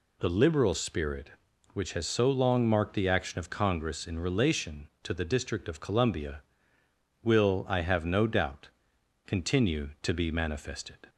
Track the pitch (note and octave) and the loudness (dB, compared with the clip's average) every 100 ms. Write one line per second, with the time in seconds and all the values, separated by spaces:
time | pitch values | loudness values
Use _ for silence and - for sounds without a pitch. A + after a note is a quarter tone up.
0 | _ _ F#2+ F2+ D3+ D3+ A2 E2 - F2 | _ _ 0 4 4 4 2 0 -4 -4
1 | D2+ C#2 C#2+ - _ _ _ G2+ F#2 F2+ | -4 -6 -12 -20 _ _ _ -8 -6 -6
2 | D#2+ - B2+ C3 B2+ B2 A#2 G#2+ G#2 - | -4 0 2 2 2 2 4 2 2 0
3 | F#2 F#2 - - F2+ - G2+ E2+ D#2+ D2+ | 2 2 0 -8 -8 -2 0 0 -4 -8
4 | - E2 F2+ F#2 C#3+ - - D2 D2 _ | -8 -4 -2 2 2 0 -6 -12 -16 _
5 | - F2+ F2 B2+ - G#2+ - - - G#2 | -8 -6 0 -2 -2 -6 -6 -10 -2 2
6 | B2 D#2 D2 D2 _ _ _ _ _ _ | 2 0 -8 -12 _ _ _ _ _ _
7 | _ _ A2+ A2+ G#2 F#2+ - F#2+ E2+ F2+ | _ _ 2 4 4 2 0 -2 2 0
8 | E2 F#2+ A2+ A2 D2 C#2+ - _ _ _ | 2 2 2 2 0 -6 -20 _ _ _
9 | _ _ - G2+ E2 C#3 G#2 D#2 C#2+ - | _ _ -4 -4 0 2 2 0 -6 -6
10 | - E2+ E2+ D#2 D#2+ C#2+ - D2 - - | -4 0 0 0 -2 -4 -8 -12 -14 -18
11 | - | -20